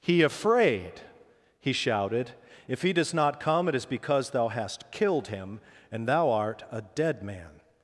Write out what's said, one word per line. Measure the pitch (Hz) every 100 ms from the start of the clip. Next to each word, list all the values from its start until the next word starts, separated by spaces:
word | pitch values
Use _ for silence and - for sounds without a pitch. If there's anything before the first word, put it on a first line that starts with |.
"He | - 175
afraid!" | 151 - 208 240 202 104 87 - - - - _ _ _
he | 139
shouted. | 123 127 107 98 113 127 - - - -
"If | 127
he | 180
does | 170 160
not | 170 147 -
come, | 160 160 180
it | 131
is |
because | - 127 - 139 127
thou | 127 117
hast | 113 101 - -
killed | - 208 160 -
him | 101 95 104 - - _
and | 113 113
thou | 151 156
art | 110 107 113 -
a | 113
dead | 104 - 160 120
man!" | 101 95 82 73 _ _